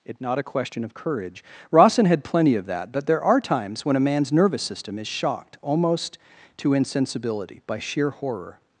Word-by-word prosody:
It - - -13
not 125 +1 -3
a - - -2
question 130 -4 -5
of 110 - -10
courage, 95 - -7 0.3
Rawson 220 +8 +8
had 170 -6 +3
plenty 150 +1 +3
of 100 -4 -4
that, 90 +3 -7
but 140 +2 -4
there 160 0 +1
are 245 - +5
times 105 - -4
when 140 -2 +2
a 135 - +2
man's 145 +1 +1
nervous 185 +6 +3
system 105 -1 -7
is 110 0 -9
shocked - - -4
almost 165 +3 -1 0.4
to 145 -3 +1
insensibility 130 -5 -2
by 110 -1 -5
sheer 145 +4 -2
horror. 135 -1 -8
140 Hz, 190 wpm, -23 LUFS, 115-160 Hz, 0.4 s, Rawson